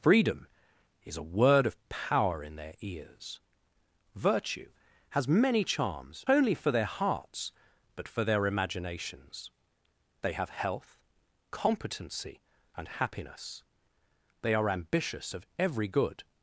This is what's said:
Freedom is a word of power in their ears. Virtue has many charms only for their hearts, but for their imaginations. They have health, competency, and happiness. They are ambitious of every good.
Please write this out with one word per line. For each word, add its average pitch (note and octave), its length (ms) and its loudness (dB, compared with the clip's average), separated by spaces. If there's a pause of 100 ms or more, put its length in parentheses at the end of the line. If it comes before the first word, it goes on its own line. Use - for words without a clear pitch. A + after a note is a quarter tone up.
Freedom D#3+ 460 4 (560)
is D#2 120 -10
a D#2+ 60 -6
word A#2+ 460 4
of - 100 -4 (120)
power F#2+ 540 0
in D2+ 120 -12
their D#2 260 -10
ears. - 580 -10 (760)
Virtue F#3+ 540 0 (400)
has C3+ 180 0
many A3 360 4
charms D2+ 640 -4
only C4 240 6
for - 200 0
their A2 120 4
hearts, - 680 -4 (420)
but - 140 -8
for A2 160 -2
their G#2 220 4
imaginations. F2+ 1040 -4 (680)
They F#2 120 -2
have F2+ 160 -4
health, - 480 -6 (560)
competency, - 880 -4 (360)
and F2 120 -10
happiness. - 760 -6 (800)
They A2+ 120 0
are G#2+ 160 4
ambitious - 640 -2
of F2+ 140 -10 (120)
every C#3 280 0
good. G2+ 380 0 (180)